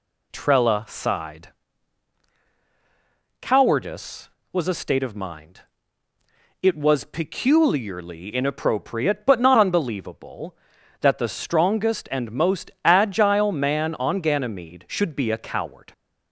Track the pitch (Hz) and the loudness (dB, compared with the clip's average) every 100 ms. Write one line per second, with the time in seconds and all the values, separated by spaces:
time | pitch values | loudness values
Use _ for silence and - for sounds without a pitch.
0 | _ _ _ - - 135 120 104 107 - | _ _ _ -6 2 4 4 2 -2 -6
1 | 117 92 80 80 - _ _ _ _ _ | -2 -2 -6 -12 -20 _ _ _ _ _
2 | _ _ _ _ _ _ _ _ _ _ | _ _ _ _ _ _ _ _ _ _
3 | _ _ _ _ - 269 254 143 87 80 | _ _ _ _ 2 4 4 2 -2 -10
4 | - - - _ _ 180 160 175 - 135 | -12 -16 -20 _ _ -4 -2 -4 -2 -2
5 | 131 101 95 78 80 - _ _ _ _ | -2 -6 -8 -8 -16 -20 _ _ _ _
6 | _ _ _ _ _ _ 190 151 147 151 | _ _ _ _ _ _ 0 2 2 2
7 | - - 151 - 247 320 311 151 107 90 | 0 -8 -8 -2 2 4 4 2 -2 -8
8 | 87 85 95 123 135 139 135 107 - 113 | -8 -10 -6 -2 -2 0 0 0 -2 -2
9 | 139 208 - 247 254 262 196 170 127 104 | -2 0 2 4 6 4 4 2 -2 -6
10 | 92 82 71 73 170 _ _ _ _ _ | -8 -14 -16 -12 -12 _ _ _ _ _
11 | 143 131 117 - - 165 180 214 220 220 | 0 2 -4 -4 -2 2 2 2 -2 -4
12 | - 131 113 117 175 196 - _ 160 185 | -6 -6 -4 0 0 0 -8 _ 4 4
13 | 208 196 202 202 208 160 143 151 156 - | 2 2 2 2 0 0 0 0 -2 -2
14 | 127 185 156 147 123 98 82 87 - - | -2 0 0 -2 -2 -6 -10 -14 -12 -4
15 | 196 147 117 110 - 110 80 65 - _ | -4 -2 -2 -2 -4 -6 -6 -12 -20 _
16 | _ _ _ | _ _ _